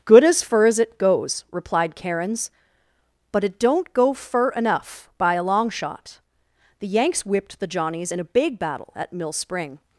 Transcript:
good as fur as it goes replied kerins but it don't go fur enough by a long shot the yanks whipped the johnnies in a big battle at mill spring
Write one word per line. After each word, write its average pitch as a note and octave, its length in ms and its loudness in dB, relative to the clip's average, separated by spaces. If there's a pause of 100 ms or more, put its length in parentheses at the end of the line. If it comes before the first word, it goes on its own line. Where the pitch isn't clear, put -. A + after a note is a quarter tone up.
good A3+ 180 10
as E4 180 4
fur G#3+ 240 2
as A3+ 140 2
it A3+ 180 -4
goes F3+ 540 0
replied E3+ 440 -4
kerins F#3 540 -6 (800)
but G3+ 120 0
it G3 160 -6
don't D4 340 0
go B3+ 200 2
fur B3 360 -2
enough - 680 -4
by F3 180 2
a F3 80 -2
long G3+ 260 0
shot - 500 -12 (600)
the G#3 80 -10
yanks A#3 380 -2
whipped G3 340 -6
the F#3+ 80 -6
johnnies E3 440 -6
in F3 100 -6
a F3 40 -6
big B3+ 340 -2
battle D3+ 380 -8
at - 160 -8
mill D#3+ 220 -8
spring D#3 460 -8 (200)